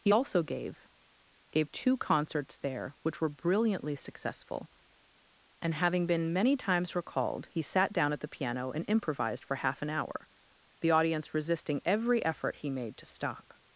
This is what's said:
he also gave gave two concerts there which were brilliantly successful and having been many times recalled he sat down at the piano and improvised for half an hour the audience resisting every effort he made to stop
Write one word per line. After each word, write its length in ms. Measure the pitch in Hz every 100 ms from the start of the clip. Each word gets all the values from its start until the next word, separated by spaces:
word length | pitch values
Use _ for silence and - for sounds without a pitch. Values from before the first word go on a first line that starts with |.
he 100 | 202
also 340 | 208 269 180
gave 440 | 151 127 117 - - _ _ _ _ _ _
gave 200 | 156 151
two 260 | - 254 262
concerts 600 | - 156 151 151 135 -
there 360 | 143 127 98 -
which 200 | 160 -
were 80 | 156
brilliantly 680 | 147 170 202 233 196 151
successful 760 | 143 - - - - - - - - _ _ _ _ _ _ _ _
and 140 | 165
having 300 | 151 175 180 170
been 240 | 165 165
many 240 | 175 233
times 400 | 277 - 180 180
recalled 540 | 180 - - 113 58 -
he 140 | 165
sat 300 | 156 185 190
down 200 | - 147
at 80 | 147
the 80 | -
piano 440 | - 127 123 131
and 120 | - -
improvised 560 | 220 - 147 113 -
for 100 | -
half 260 | 135 131 135
an 80 | 151
hour 400 | 156 120 - - _ _ _ _ _
the 100 | 165
audience 420 | 160 165 156 -
resisting 480 | 156 151 170 - 143
every 400 | - 214 233 240
effort 320 | 165 156 135 -
he 120 | 143
made 280 | 131 117 -
to 80 | -
stop 520 | - 139 113 - - _